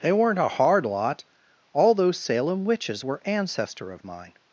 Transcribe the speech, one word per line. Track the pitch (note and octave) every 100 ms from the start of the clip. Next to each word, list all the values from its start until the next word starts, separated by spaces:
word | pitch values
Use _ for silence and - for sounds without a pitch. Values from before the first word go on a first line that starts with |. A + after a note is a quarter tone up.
They | D#3+
weren't | G#3 A#3 F#3+
a | C#3
hard | - C3+ G3
lot! | A#2+ G2 A2+ D3 - _ _ _ _
All | C#3 G#3
those | G#3 F3+ F3
Salem | - A#2 D3 F#3+
witches | G3 A3+ - G#2
were | C3 C#3
ancestor | - G#3 F#3+ - G#2+ - F#2+
of | F2+
mine! | F#2+ F2 F2 _ _